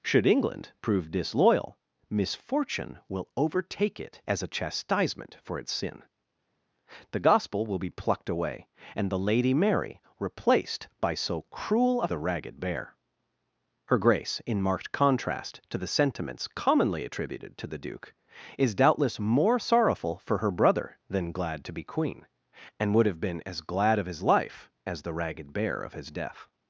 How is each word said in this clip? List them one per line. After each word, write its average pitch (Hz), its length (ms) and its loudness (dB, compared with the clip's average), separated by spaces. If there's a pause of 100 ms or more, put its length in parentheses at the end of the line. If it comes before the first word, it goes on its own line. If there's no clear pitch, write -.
Should 104 220 4
England 143 460 2 (100)
prove 92 300 0
disloyal, 113 640 2 (320)
misfortune - 960 -2
will 190 300 -4
overtake 185 640 -2
it - 280 -14
as 101 140 0
a 90 60 -4
chastisement - 960 -4
for 82 160 -6
its - 120 -10
sin; - 300 -6 (1120)
the 101 80 -2
Gospel 147 440 4
will 101 140 -2
be 87 180 -4
plucked - 320 -2
away 82 380 -2 (280)
and 98 140 0
the 92 100 0
Lady 117 340 2
Mary 143 480 0 (180)
replaced - 680 -2 (100)
by 85 160 0
so 80 360 -4
cruel 247 500 0
a - 80 -2
The 82 100 -2
ragged 73 420 -4
bear. 80 360 -6 (920)
Her 117 140 4
Grace 95 460 2
in 104 180 0
marked 95 280 -2
contrast - 800 0
to 110 80 -4
the 92 100 -4
sentiments 95 600 -2
commonly 123 580 0
attributed 65 520 -8
to - 100 -8
the 76 100 -8
Duke 65 380 -12 (420)
is 123 160 2
doubtless 131 460 4
more 147 400 4
sorrowful 127 580 2
for 104 200 -2
her 107 120 2
brother 123 480 2 (100)
than 90 240 -2
glad 80 340 -4
to 90 60 -8
be 82 120 -8
Queen, - 420 -4 (540)
and 104 160 4
would 113 100 8
have 87 140 0
been 85 260 -2
as 92 160 -8
glad 104 380 2
of 87 80 -4
his 85 160 -6
life - 480 0 (140)
as 87 180 -6
the 82 100 -6
ragged 78 400 -6
bear 90 260 -2
of - 140 -10
his 73 160 -10
death. - 380 -8 (220)